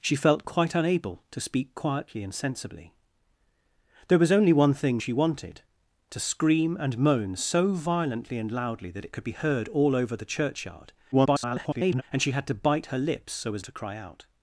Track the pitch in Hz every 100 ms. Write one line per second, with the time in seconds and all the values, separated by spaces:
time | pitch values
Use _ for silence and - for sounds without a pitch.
0 | - 143 156 151 - - 165 175 165 180
1 | 98 - _ - - 131 127 - 156 139
2 | - 110 98 - 139 127 - 82 82 _
3 | _ _ _ _ _ _ _ _ _ _
4 | - 180 165 196 196 151 143 139 143 120
5 | - 131 160 143 82 - _ _ _ _
6 | _ - - - 160 160 160 175 139 117
7 | 147 127 101 92 - 175 190 185 160 175
8 | 160 117 113 120 110 120 123 113 90 92
9 | - - 117 - 156 131 107 147 143 131
10 | 120 113 110 - 147 - 90 85 - _
11 | _ 131 135 143 120 120 - 131 190 123
12 | - 160 147 135 139 107 147 151 - 131
13 | 147 - - - 117 104 92 - 104 107
14 | 92 - - _